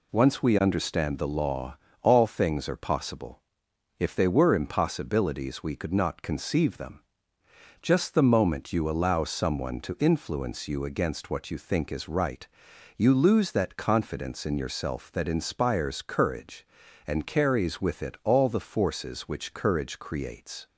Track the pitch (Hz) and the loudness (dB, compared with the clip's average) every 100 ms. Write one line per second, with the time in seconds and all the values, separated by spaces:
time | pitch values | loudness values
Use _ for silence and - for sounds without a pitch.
0 | _ 104 135 - 127 101 95 87 - 92 | _ 4 4 4 2 4 4 2 -2 -2
1 | 76 71 71 76 73 67 65 - _ _ | -2 -2 -2 -2 -2 -2 -6 -12 _ _
2 | - 123 110 - 90 76 - 65 - 71 | 4 6 4 2 0 0 -4 -8 -4 -4
3 | - 71 64 - _ _ _ _ _ _ | -4 -12 -14 -16 _ _ _ _ _ _
4 | 87 - 92 104 175 95 73 - 90 - | -4 0 2 4 4 2 0 -2 -2 -4
5 | 65 107 90 69 67 - 80 71 82 95 | -2 0 0 -4 -8 -6 -8 -6 -2 0
6 | 87 - - 73 - 147 151 - 65 - | 0 -4 -6 -6 -2 0 0 -2 -14 -14
7 | _ _ _ _ _ _ - _ - 175 | _ _ _ _ _ _ -20 _ 2 2
8 | - - 135 113 98 71 - 87 78 80 | 2 4 6 6 4 0 -2 -2 0 0
9 | 90 85 73 - 85 71 64 62 - - | 2 0 -2 -2 0 0 -4 -6 -8 0
10 | 156 160 - 73 64 58 - 69 71 71 | 2 2 0 -4 -4 -6 -6 -4 -4 -2
11 | 85 73 - 71 - 78 - 90 76 69 | -2 -4 -6 -6 -6 -10 -2 -2 -2 -8
12 | - 82 82 64 - _ - - - - | -4 -2 -2 -6 -18 _ -20 -20 -20 2
13 | 117 131 165 220 190 104 92 - - 110 | 4 6 6 4 2 -2 -4 -4 0 0
14 | 104 65 65 - 80 73 64 - 76 62 | 0 -6 -8 -6 -4 -2 -2 -4 -6 -6
15 | - 90 82 82 - - 123 101 71 - | -8 -6 -2 -2 -4 -2 0 0 -2 -6
16 | - - 98 62 - - _ _ - - | -6 0 0 -2 -12 -20 _ _ -20 -16
17 | - 78 - 151 143 127 87 - 92 - | -4 -4 -2 0 2 2 0 -2 -4 -2
18 | 67 - - 127 131 107 - - 90 - | -10 -4 2 4 4 0 -4 -2 -2 -2
19 | 64 64 - 73 - - 110 82 65 - | -10 -12 -8 -8 -8 -2 0 0 -2 -10
20 | - 73 64 57 - - - | -8 -6 -6 -10 -16 -16 -16